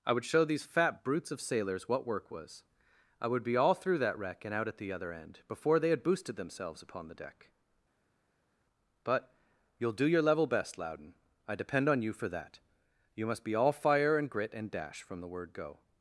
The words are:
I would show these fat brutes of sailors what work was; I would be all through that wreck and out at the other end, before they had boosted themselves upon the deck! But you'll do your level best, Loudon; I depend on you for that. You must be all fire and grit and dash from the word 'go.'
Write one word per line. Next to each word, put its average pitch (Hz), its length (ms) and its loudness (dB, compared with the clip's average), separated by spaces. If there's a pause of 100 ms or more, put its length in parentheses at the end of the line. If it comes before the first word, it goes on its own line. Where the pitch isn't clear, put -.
I 123 80 4
would 120 120 2
show 160 200 6
these 151 180 -2
fat 165 400 0
brutes 143 280 -2
of 143 100 -8
sailors 98 460 -2
what 127 200 0
work 104 240 -4
was; 80 320 -14 (560)
I 117 80 -4
would 120 160 0
be 120 120 0
all 151 200 6
through 180 240 0
that 110 180 0
wreck 95 260 -8
and 107 80 -6
out 107 160 -2
at 107 100 -8
the 98 140 -6
other 87 220 -6
end, 82 340 -14
before 151 320 2
they 160 100 2
had 156 120 2
boosted 165 360 -2
themselves 85 440 -8
upon 85 260 -12
the 80 60 -14
deck! - 380 -14 (1500)
But 123 280 0 (460)
you'll 117 140 0
do 131 160 2
your 165 160 6
level 156 240 4
best, 113 320 -2
Loudon; 78 340 -8 (340)
I 107 60 -4
depend 131 340 0
on 135 140 2
you 107 100 -2
for 104 180 -6
that. 82 280 -10 (560)
You 110 140 -4
must 113 160 -4
be 110 100 -2
all 127 180 6
fire 147 460 4
and 147 100 0
grit 110 280 -4
and 110 160 -6
dash 78 320 -8
from 87 180 -10
the 90 60 -10
word 87 260 -8
'go.' 76 280 -10 (180)